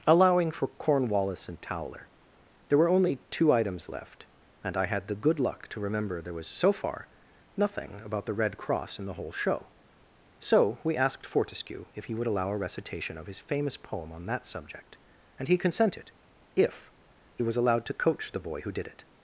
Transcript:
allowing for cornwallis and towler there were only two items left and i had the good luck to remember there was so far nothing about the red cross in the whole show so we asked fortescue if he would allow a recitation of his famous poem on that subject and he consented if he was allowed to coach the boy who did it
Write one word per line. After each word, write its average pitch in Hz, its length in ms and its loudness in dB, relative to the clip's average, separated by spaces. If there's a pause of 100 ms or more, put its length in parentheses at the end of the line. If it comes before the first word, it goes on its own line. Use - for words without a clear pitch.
allowing 180 420 6
for 143 180 -2
cornwallis 104 800 0
and 85 140 -10
towler - 480 -8 (600)
there 143 80 6
were 165 120 6
only 185 300 4 (100)
two 160 220 4
items 104 360 2
left - 380 -12 (380)
and 90 120 -4
i 95 120 0
had 98 200 -2
the 107 80 -2
good 151 240 2
luck 107 300 -2
to - 100 -8
remember 101 440 -2
there 87 100 -8
was 82 140 -6
so - 240 4
far - 360 -4 (480)
nothing 107 480 -2
about 104 220 -4
the 110 80 -2
red 104 240 0
cross - 400 -4
in 101 80 -8
the 95 80 -6
whole 85 180 -6
show - 360 -2 (720)
so 127 440 4
we 160 140 0
asked 131 300 -2
fortescue - 680 -2
if 104 120 -12
he 113 100 -6
would 117 100 -2
allow 98 240 0
a 104 80 -2
recitation 90 580 -6
of 82 120 -12
his 98 120 -8
famous 143 380 -4
poem 80 340 -10
on 82 140 -10
that 113 220 -4
subject - 500 -12 (400)
and 135 100 -6
he 175 100 4
consented - 540 0 (440)
if - 360 2 (440)
he - 80 -2
was 117 160 0
allowed 117 260 2
to - 100 -6
coach - 380 0
the - 80 -4
boy 80 220 -6
who 101 100 -6
did 92 160 -6
it - 160 -18 (200)